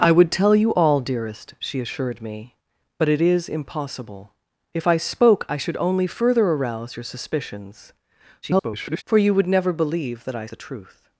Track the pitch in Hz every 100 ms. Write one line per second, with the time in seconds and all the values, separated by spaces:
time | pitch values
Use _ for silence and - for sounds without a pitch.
0 | 170 165 170 - 208 214 220 180 160 143
1 | 123 123 113 107 - - - 131 120 -
2 | 127 110 110 107 123 _ _ _ _ _
3 | 151 147 170 180 170 156 139 156 143 -
4 | 110 98 104 _ _ _ _ 165 175 165
5 | - - 240 214 - 147 - - 180 185
6 | 185 - 240 240 202 151 127 113 120 -
7 | 117 131 - 151 - 104 101 107 - _
8 | _ _ - _ - 185 117 107 - 170
9 | - 214 202 196 180 190 180 160 151 170
10 | 135 117 - 120 107 - - 123 92 _
11 | _